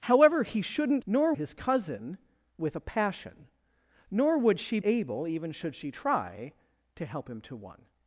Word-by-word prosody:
However, 295 +4 +7
he 220 -1 -3
shouldn't 280 - 0
nor 285 +10 +3
his 150 - -4
cousin 190 - -2 0.4
with 155 -3 -4
a - - -6
passion, 210 -3 -4 0.6
nor 285 +10 +3
would 225 -6 +4
she 220 -2 -2
able, 205 -7 0
even 165 0 -4
should 155 -2 -7
she 145 -2 -8
try, 135 - -3 0.4
to - - -7
help - - -9
him 115 -3 -11
to 130 +4 -14
one. 95 -6 -18
205 Hz, 165 wpm, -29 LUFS, 155-260 Hz, 0.6 s, However